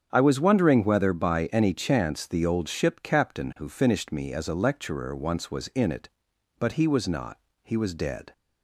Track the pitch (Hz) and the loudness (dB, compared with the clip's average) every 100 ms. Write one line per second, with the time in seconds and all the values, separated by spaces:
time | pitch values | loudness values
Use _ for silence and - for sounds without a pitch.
0 | _ 123 143 131 180 208 170 127 101 104 | _ 2 4 4 4 6 6 4 4 2
1 | 95 87 90 82 82 113 104 - - 135 | 2 0 0 0 0 2 2 0 0 0
2 | 80 71 - 87 85 87 78 - 165 - | 0 -4 -6 -2 0 0 -4 -2 -2 -2
3 | - 151 131 - 65 - 73 - 127 98 | -2 0 0 -4 -8 -8 -14 0 2 2
4 | - 78 69 67 82 82 117 139 - 73 | -2 -8 -6 -6 -4 -2 -2 -2 -8 -6
5 | 64 69 76 85 - 69 62 - 104 64 | -6 -6 -4 -4 -4 -8 -6 -2 -2 -2
6 | - _ _ _ _ _ 117 151 160 139 | -10 _ _ _ _ _ -4 0 0 0
7 | 95 76 60 - _ _ _ 113 104 80 | 0 -6 -8 -16 _ _ _ -4 -4 -4
8 | 73 58 - _ _ _ | -6 -6 -14 _ _ _